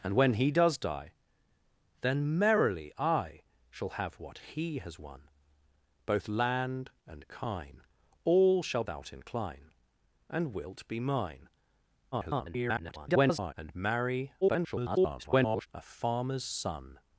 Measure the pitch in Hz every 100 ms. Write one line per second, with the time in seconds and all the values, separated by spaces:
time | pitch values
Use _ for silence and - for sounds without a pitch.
0 | 95 101 131 107 139 147 170 143 90 73
1 | 71 _ _ _ _ _ _ _ _ _
2 | 123 139 147 160 208 214 127 87 76 -
3 | 143 131 82 - _ _ _ - 98 -
4 | 92 - 76 - - - 165 143 85 78
5 | 76 69 71 _ _ _ _ _ _ _
6 | - 104 - 107 120 127 127 131 127 _
7 | - 76 71 - 123 95 69 - _ _
8 | _ _ - 180 190 185 - 123 113 76
9 | - 67 - 120 95 69 71 _ _ _
10 | _ _ _ 156 160 95 76 - - 113
11 | 127 139 90 69 - _ _ _ _ _
12 | _ 123 - 135 - 120 120 117 - -
13 | 76 156 135 107 87 71 76 90 101 117
14 | 123 127 135 _ 190 165 - 95 120 101
15 | 180 69 - 131 123 113 - - - -
16 | 117 120 127 135 - - 98 76 65 67
17 | _